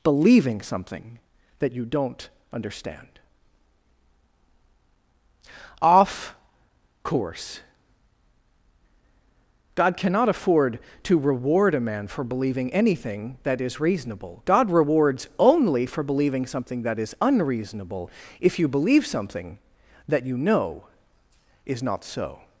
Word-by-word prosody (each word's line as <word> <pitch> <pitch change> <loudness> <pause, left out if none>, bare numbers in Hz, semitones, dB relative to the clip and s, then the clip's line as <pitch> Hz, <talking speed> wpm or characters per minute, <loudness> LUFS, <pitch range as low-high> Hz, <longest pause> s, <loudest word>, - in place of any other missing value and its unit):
Believing 155 - +5
something 110 +6 -10 0.4
that 140 -4 -2
you 125 -1 -6
don't 135 +1 -4 0.2
understand. - - -11 2.6
Off 185 +4 +5 0.7
course - - -5 2.1
God 180 0 +2
cannot 200 +7 +1
afford 145 - +2 0.2
to 180 -4 +4
reward 145 +7 +2
a 150 - +1
man 105 -4 -5
for 145 - -7
believing 130 +1 -3
anything 130 - -1
that 130 -2 -2
is 130 +1 -5
reasonable. 120 - -4
God 200 +5 +4
rewards 155 -5 +3
only 230 - +5
for 150 +5 -5
believing 140 -2 -1
something 125 -2 -7
that 115 -2 -3
is 110 -1 -6
unreasonable, 110 - -1 0.3
if 180 - +2
you 165 - +3
believe 195 - +3
something 90 -4 -7 0.5
that 150 -5 0
you 130 -1 -4
know 205 - 0 0.8
is 130 -3 -6
not 130 - -4
so. - - -8
135 Hz, 105 wpm, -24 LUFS, 120-170 Hz, 2.6 s, Believing